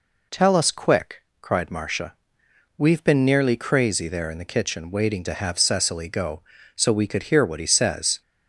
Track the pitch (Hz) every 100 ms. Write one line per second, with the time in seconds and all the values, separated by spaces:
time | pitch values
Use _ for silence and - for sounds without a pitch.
0 | _ _ _ - 190 185 - - - 123
1 | - - _ _ - 95 85 85 80 -
2 | 78 _ _ _ _ _ _ - 151 165
3 | - 143 131 139 135 117 - 139 120 90
4 | 82 87 80 80 87 120 104 85 85 101
5 | 107 101 87 80 95 87 - 95 - 85
6 | 85 104 85 76 _ - - - - 107
7 | 104 104 - 156 104 78 80 - 107 -
8 | - - _ _